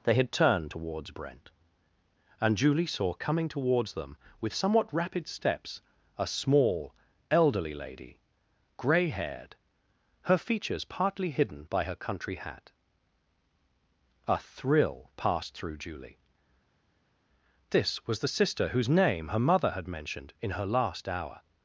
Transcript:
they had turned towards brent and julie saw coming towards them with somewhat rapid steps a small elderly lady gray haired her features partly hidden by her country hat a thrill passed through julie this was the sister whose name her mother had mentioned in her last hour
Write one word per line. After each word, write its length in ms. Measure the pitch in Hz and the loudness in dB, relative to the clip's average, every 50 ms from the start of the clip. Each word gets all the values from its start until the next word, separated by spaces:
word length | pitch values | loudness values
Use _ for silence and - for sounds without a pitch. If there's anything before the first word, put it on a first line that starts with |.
| _ | _
they 100 | 117 110 | 4 4
had 160 | 123 131 120 | 4 4 2
turned 400 | - - 170 139 107 87 78 76 | 2 4 4 6 6 4 0 -4
towards 420 | - 82 82 80 80 78 73 - | -6 -6 -6 -4 -6 -6 -8 -10
brent 400 | 76 - 76 67 64 64 _ - _ _ _ _ _ _ _ _ _ _ _ _ _ _ _ _ _ _ | -12 -10 -10 -10 -12 -16 _ -20 _ _ _ _ _ _ _ _ _ _ _ _ _ _ _ _ _ _
and 180 | 113 110 107 | 2 2 2
julie 300 | 95 127 151 143 156 175 | 4 4 4 4 4 0
saw 260 | - - - 101 90 85 | -2 -2 -2 -2 -2 -2
coming 360 | _ - - 151 165 165 156 | _ -2 -2 0 0 0 -2
towards 440 | - 143 131 127 127 123 117 107 - | -4 -2 0 2 2 2 0 -2 -6
them 240 | - 73 67 71 _ _ - - _ | -8 -8 -8 -14 _ _ -20 -10 _
with 120 | - 110 - | -6 -4 -2
somewhat 400 | - - 196 214 226 214 - 143 | 0 0 4 4 4 2 2 -2
rapid 340 | 165 170 - - 180 156 | -4 -4 -2 -4 -6 -6
steps 540 | - - - - 135 82 - - - - - _ _ _ _ _ _ _ - | -6 -14 -2 0 0 0 0 -6 -16 -16 -16 _ _ _ _ _ _ _ -4
a 80 | 95 | -4
small 680 | - - - - 135 139 147 131 110 92 82 73 67 _ _ _ _ _ _ _ _ | -4 -4 -4 0 4 4 6 6 4 2 -2 -6 -10 _ _ _ _ _ _ _ _
elderly 420 | 151 170 165 147 110 95 82 78 73 | 4 4 4 4 2 0 -2 -2 -6
lady 460 | 71 69 65 65 64 64 60 - _ _ _ _ _ _ _ _ _ _ _ _ | -8 -10 -10 -12 -14 -16 -18 -18 _ _ _ _ _ _ _ _ _ _ _ _
gray 320 | - - 127 156 175 180 165 | -4 0 2 2 2 2 0
haired 460 | 107 98 85 73 67 62 62 - - _ _ _ _ _ _ _ _ _ _ _ _ _ _ | -2 -4 -4 -6 -6 -10 -14 -16 -20 _ _ _ _ _ _ _ _ _ _ _ _ _ _
her 140 | - 185 | 2 2
features 480 | 175 - - 233 208 - - 90 80 - | 2 2 -2 -4 -2 -2 -4 -4 -4 -4
partly 460 | _ - - 180 196 190 - 190 170 | _ -4 -2 -2 -2 0 -2 -6 -2
hidden 340 | 135 - 139 98 - 71 73 - | 2 2 2 2 0 -14 -8 -2
by 160 | - 95 82 | -2 -2 0
her 100 | 92 87 | -2 -4
country 400 | _ - - 104 92 - - 95 | _ -6 -6 -6 -4 -4 -6 -6
hat 360 | - - 82 64 - _ - _ _ _ _ _ _ _ _ _ _ _ _ _ _ _ _ _ _ _ _ _ _ _ _ _ _ _ _ _ _ _ | -6 -8 -12 -12 -12 _ -20 _ _ _ _ _ _ _ _ _ _ _ _ _ _ _ _ _ _ _ _ _ _ _ _ _ _ _ _ _ _ _
a 100 | - 95 | 0 0
thrill 720 | - - - - - - 131 147 156 123 78 65 64 - _ _ | 0 0 -12 -16 -6 0 2 4 4 4 2 0 -6 -16 _ _
passed 380 | - - 104 90 82 - - - | 0 0 2 2 2 -2 -6 -10
through 220 | - - 82 78 | -8 -8 -6 -6
julie 420 | 76 - 87 78 69 64 60 - _ _ _ _ _ _ _ _ _ _ _ _ _ _ _ _ _ _ _ _ _ _ _ _ _ _ _ _ _ _ _ | -8 -10 -10 -10 -10 -12 -16 -18 _ _ _ _ _ _ _ _ _ _ _ _ _ _ _ _ _ _ _ _ _ _ _ _ _ _ _ _ _ _ _
this 340 | - 165 107 - - - _ | 2 2 2 2 -4 -6 _
was 120 | - 113 - | -4 -2 -2
the 80 | - | -2
sister 440 | 139 - - 208 - - - 95 82 | -4 2 2 0 0 2 -2 -2 2
whose 200 | 95 123 123 113 | 2 0 2 4
name 380 | 156 185 190 147 98 82 80 | 4 4 4 4 2 -2 -4
her 120 | 78 107 110 | -2 0 2
mother 320 | 120 151 180 185 - 104 | 4 4 4 4 2 0
had 160 | - 95 85 | -2 -4 -6
mentioned 460 | 90 87 78 76 - - - 69 69 _ _ | -6 -8 -8 -8 -10 -10 -10 -12 -14 _ _
in 100 | - 101 | -6 -4
her 140 | 90 98 101 | -4 -4 -4
last 420 | 95 113 127 123 95 90 - - | -2 0 0 0 -2 -4 -6 -6
hour 340 | 95 90 90 82 69 - - _ _ _ _ | -6 -6 -4 -6 -8 -10 -16 _ _ _ _